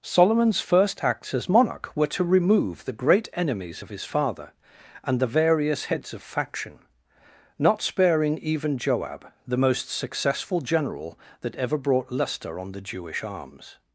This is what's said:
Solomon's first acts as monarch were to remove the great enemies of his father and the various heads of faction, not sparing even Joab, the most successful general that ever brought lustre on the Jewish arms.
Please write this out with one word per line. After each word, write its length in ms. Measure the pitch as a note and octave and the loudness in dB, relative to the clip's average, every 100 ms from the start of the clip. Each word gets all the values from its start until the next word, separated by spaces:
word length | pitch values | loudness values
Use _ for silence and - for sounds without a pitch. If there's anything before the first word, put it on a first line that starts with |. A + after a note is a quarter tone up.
Solomon's 560 | - - F#3 A3+ A#3 - | 0 6 6 6 2 0
first 440 | - F3+ G3+ - | 4 4 4 2
acts 280 | C3+ A2+ - | -2 -2 -4
as 160 | B2+ - | -4 4
monarch 480 | G3+ B3+ - - | 4 4 -2 -8
were 120 | - D3+ | -2 -2
to 160 | - | 0
remove 640 | F3 F#3 F3 G#3+ G#2 E2+ | 2 4 4 2 2 -4
the 120 | - A2+ | -8 -2
great 320 | B2+ G3+ - | 2 2 2
enemies 500 | - E3 G#2+ F2 E2 | -4 -2 -2 -4 -10
of 80 | G2 | -10
his 160 | G2+ | -10
father 480 | - D3 C3+ F2+ D2 _ _ - - - | -4 0 0 -4 -14 _ _ -20 -20 -10
and 160 | - B2 | -2 0
the 80 | B2 | 2
various 600 | C3+ D#3+ D#3+ D3+ D3 | 2 4 2 2 -2
heads 280 | - C#3+ - | -2 -4 -4
of 100 | G#2 | -14
faction, 580 | - - C#3+ - - D2 _ _ _ _ _ _ _ - | -4 -4 -4 -8 -12 -14 _ _ _ _ _ _ _ 2
not 220 | D3+ G#3+ | 2 2
sparing 580 | - - F#3 D#3+ D3+ D#3 | -4 2 2 4 0 -2
even 360 | D#3 D#3 D3+ C3+ | -2 -2 -2 -2
Joab, 560 | C#3+ A#2 C#2+ D2 - _ - | 0 -2 -2 -10 -16 _ -4
the 100 | B2 | 0
most 300 | C3 B2+ - | 2 0 -4
successful 720 | - B2+ - C#3+ - - F3 | -8 -8 -4 -2 -2 -4 -4
general 580 | B2+ D#3+ C3+ D2 D#2+ - - - | 0 -2 0 -6 -10 -12 -20 -10
that 160 | B2 - | -8 -6
ever 220 | - D3 | -4 -2
brought 340 | C3+ B2+ B2 | 2 0 0
lustre 480 | B2+ C#3+ - F2 E2+ | -4 -4 -4 -8 -8
on 120 | F#2+ | -8
the 100 | G2 | -10
Jewish 420 | G2 F#2+ E2 D#2+ | -10 -10 -8 -8
arms. 540 | G#2+ F#2+ C#2 C#2+ - - _ | -8 -10 -12 -16 -20 -20 _